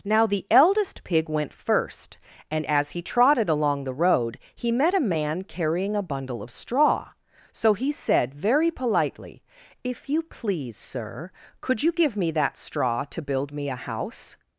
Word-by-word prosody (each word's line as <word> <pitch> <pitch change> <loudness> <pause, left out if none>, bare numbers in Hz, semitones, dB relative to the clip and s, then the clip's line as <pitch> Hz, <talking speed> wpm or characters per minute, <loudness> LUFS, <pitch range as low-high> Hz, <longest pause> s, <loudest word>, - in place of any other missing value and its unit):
Now 215 +2 +4
the 200 -2 -2
eldest 375 - +5
pig 160 -2 0
went 150 -2 -2
first, - - -2 0.3
and 155 0 -2
as 145 -1 +1
he 175 - -5
trotted 245 - +4
along 145 -2 +1
the 130 -1 -4
road 125 -7 +1 0.2
he 235 -1 -2
met 285 +10 +2
a 390 - +3
man 165 - -1
carrying 180 +3 -2
a 205 - +1
bundle 135 -8 -6
of - - -9
straw. 270 - +1 0.4
So 220 -1 +3
he 260 +8 -1
said 135 - +2
very 265 - +2
politely: 250 -7 -2 0.4
"If 250 +2 -6
you 315 +3 +1
please, 175 - -5
sir, 125 +8 -2 0.3
could 255 -2 -1
you 330 - +4
give 320 -8 +1
me 175 -5 0
that 150 -3 0
straw 120 +1 -1
to 165 - -5
build 140 -1 -3
me 145 -1 -5
a 130 - -3
house 130 - -1
175 Hz, 175 wpm, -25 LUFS, -, 0.4 s, eldest